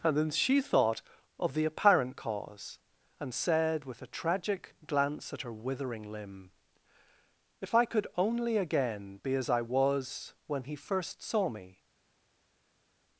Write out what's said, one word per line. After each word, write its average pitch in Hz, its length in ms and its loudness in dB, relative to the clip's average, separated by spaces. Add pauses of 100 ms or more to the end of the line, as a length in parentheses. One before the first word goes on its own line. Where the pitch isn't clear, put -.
And 147 140 4
then 156 140 2
she 269 300 4
thought 117 400 2 (380)
of 156 140 -2
the 156 120 2
apparent 156 500 4
cause, 104 640 -6 (420)
and 131 140 -6
said, 160 540 0
with 127 160 -8
a 127 60 -10
tragic - 680 -2 (120)
glance 143 460 0
at 131 80 -10
her 120 120 -6
withering 117 580 -4
limb, 98 400 -10 (1080)
'If - 140 -6
I 233 120 6
could 226 220 -2 (100)
only 233 400 0
again 120 680 0
be 131 100 0
as 131 160 0
I 120 120 4
was 135 720 0 (120)
when 139 200 -4
he 147 100 -6
first - 480 -6
saw 202 260 0
me! 92 300 -10 (1400)